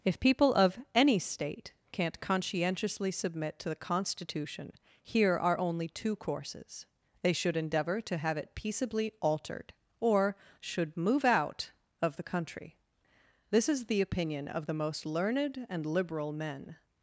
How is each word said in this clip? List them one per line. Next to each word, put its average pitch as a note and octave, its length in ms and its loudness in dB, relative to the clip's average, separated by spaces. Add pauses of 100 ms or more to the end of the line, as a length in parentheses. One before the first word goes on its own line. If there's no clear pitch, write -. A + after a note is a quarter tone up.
If F#3 160 0
people C4 360 6
of F#3+ 240 4 (160)
any B3+ 240 6
State - 540 -6 (180)
can't - 280 -2
conscientiously F#3+ 920 -2
submit D#3+ 480 -4
to - 100 -6
the D#3 60 -2
Constitution - 960 -4 (320)
here G3 340 4
are F3 220 2
only E3+ 320 -2
two - 260 -4
courses: - 720 -8 (360)
they F3+ 120 4
should E3 240 0
endeavor D#3+ 460 0
to F3 140 -4
have D#3 200 -2
it - 180 -8
peaceably A3 680 -4
altered, - 500 -2 (260)
or G3+ 380 4 (240)
should - 360 -4
move A3+ 280 2
out G3 460 2 (320)
of D#3+ 140 0
the E3+ 80 -8
Country. - 500 -6 (760)
This A3+ 160 4
is C4 180 0
the G#3 160 2
opinion D#3 460 -2
of D#3 180 -4
the D#3+ 80 -2
most D#3 320 -2
learned A#3+ 640 -2
and D#3+ 160 -4
liberal D#3 460 -2
men. D3+ 440 -8 (260)